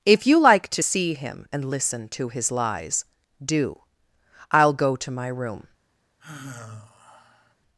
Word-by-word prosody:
If 210 +4 +6
you 300 +5 +7
like 225 - +7
to 165 - -1
see 170 0 0
him 130 -4 -12
and 145 -1 -5
listen 130 -5 -4
to 130 0 -7
his 120 0 -3
lies, 110 -10 -3 0.4
do. 145 -1 -3 0.7
I'll 150 -1 +6
go 135 -2 -1
to 135 - -9
my 125 -1 -8
room." 125 -5 -9
135 Hz, 130 wpm, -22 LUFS, 125-155 Hz, 0.7 s, you